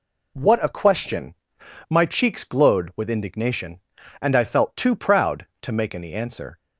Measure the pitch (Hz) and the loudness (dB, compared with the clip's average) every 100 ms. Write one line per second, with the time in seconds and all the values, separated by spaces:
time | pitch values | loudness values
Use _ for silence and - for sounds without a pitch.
0 | _ _ _ 135 156 226 156 - 208 185 | _ _ _ 0 2 2 0 2 2 2
1 | - 95 67 - _ _ - - - 165 | -2 -6 -8 -18 _ _ -20 -20 0 0
2 | 175 - 240 - - 131 143 98 85 - | 2 0 -2 -2 -6 4 4 4 -2 -8
3 | 107 113 101 107 120 - 82 87 _ _ | -4 -4 -4 -4 -4 -4 -10 -14 _ _
4 | - - 143 131 117 139 107 - 254 240 | -20 -6 0 2 2 0 0 0 -2 0
5 | - 196 90 73 - _ - 110 110 90 | 2 2 2 -4 -12 _ -6 -4 -4 -6
6 | 85 92 117 - 69 - _ | -8 -8 -8 -10 -12 -14 _